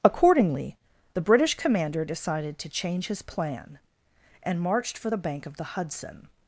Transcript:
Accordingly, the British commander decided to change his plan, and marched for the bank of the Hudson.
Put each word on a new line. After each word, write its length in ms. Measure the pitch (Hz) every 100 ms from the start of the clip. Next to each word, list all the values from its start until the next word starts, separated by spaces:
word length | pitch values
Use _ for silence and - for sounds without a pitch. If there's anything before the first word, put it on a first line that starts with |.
Accordingly, 720 | 202 - 349 320 185 139 131 - _ _ _
the 80 | 185
British 340 | 165 233 311
commander 480 | - 320 208 156 160
decided 540 | 160 160 - 156 151 147
to 120 | 156
change 380 | - 175 180 -
his 140 | 202
plan, 560 | - - 156 123 - 147 _ _ _ _ _ _
and 180 | - 175
marched 380 | 175 220 233 -
for 140 | 226
the 80 | 214
bank 280 | 160 143
of 120 | 147 143
the 180 | 156
Hudson. 540 | - 165 - - 80 - _